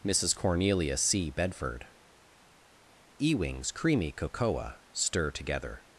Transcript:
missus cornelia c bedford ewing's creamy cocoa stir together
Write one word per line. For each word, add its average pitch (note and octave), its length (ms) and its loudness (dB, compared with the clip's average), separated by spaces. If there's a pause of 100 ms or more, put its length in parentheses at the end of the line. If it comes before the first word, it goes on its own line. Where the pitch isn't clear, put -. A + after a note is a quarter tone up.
missus F#2 300 2
cornelia F2 640 2
c F2 320 2
bedford C#2+ 580 -4 (1300)
ewing's F2 520 0
creamy B2 420 0
cocoa - 640 -2 (160)
stir D#2 380 -2
together C#2 540 -6 (140)